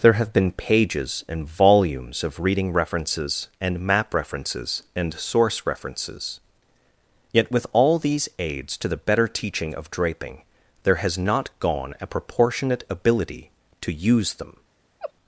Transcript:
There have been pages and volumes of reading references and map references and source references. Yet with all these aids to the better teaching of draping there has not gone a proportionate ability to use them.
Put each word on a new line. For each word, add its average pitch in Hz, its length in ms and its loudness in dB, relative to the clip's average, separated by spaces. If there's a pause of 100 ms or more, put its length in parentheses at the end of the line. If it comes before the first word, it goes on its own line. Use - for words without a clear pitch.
There 117 120 8
have 104 200 -2
been 95 180 4
pages 92 760 0
and 80 160 -6
volumes 80 760 4
of 78 160 -6
reading 95 340 0
references 80 760 -4 (120)
and 92 180 -2
map 98 360 0
references - 720 -6 (100)
and 85 240 -2
source - 460 0
references. - 760 -8 (960)
Yet 113 180 4
with 120 220 0
all 147 260 6
these 147 300 -2 (100)
aids 71 380 -6
to - 120 -4
the 82 80 0
better 110 300 2
teaching 87 480 -6
of - 160 -12
draping 82 520 -4 (420)
there 95 120 6
has 90 220 -2
not 104 400 0
gone 71 420 -2
a 98 60 -8
proportionate - 800 0
ability 92 640 0 (300)
to 92 120 -4
use 101 420 2
them. - 240 -14 (680)